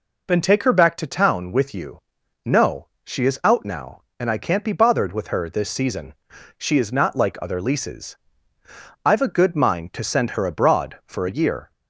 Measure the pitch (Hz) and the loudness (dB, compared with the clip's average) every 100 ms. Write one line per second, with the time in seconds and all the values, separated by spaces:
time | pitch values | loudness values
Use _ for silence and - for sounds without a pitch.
0 | _ _ - 175 180 208 262 180 170 - | _ _ -2 0 4 2 4 4 4 2
1 | 143 - 190 101 90 107 135 98 71 - | -10 0 0 0 -2 -2 -2 -6 -10 -14
2 | _ _ _ _ 113 180 175 69 - _ | _ _ _ _ 0 2 2 -2 -14 _
3 | - - 127 131 185 240 104 80 65 - | -12 -2 -2 2 2 2 0 -8 -10 -18
4 | _ _ 120 110 - 196 214 180 220 147 | _ _ -4 -4 -2 -2 -2 2 2 2
5 | 95 101 - 98 82 107 101 - 131 92 | -2 -4 -4 -4 -2 -4 -4 -2 -4 -4
6 | 73 - _ - - _ - 147 104 127 | -10 -20 _ -20 -20 _ 0 0 2 0
7 | 156 131 104 - 90 90 104 143 - 58 | 0 0 -2 -2 -6 -4 -2 -4 -6 -12
8 | - - _ _ _ _ _ - - _ | -16 -20 _ _ _ _ _ -20 -20 _
9 | 147 214 262 - 180 165 120 87 85 - | 2 2 2 2 2 4 2 0 -6 -8
10 | 110 139 120 - 95 80 139 113 67 - | -2 0 0 -2 -4 2 4 4 -2 -12
11 | _ - 92 113 151 69 - _ | _ -6 -4 -2 -2 -2 -10 _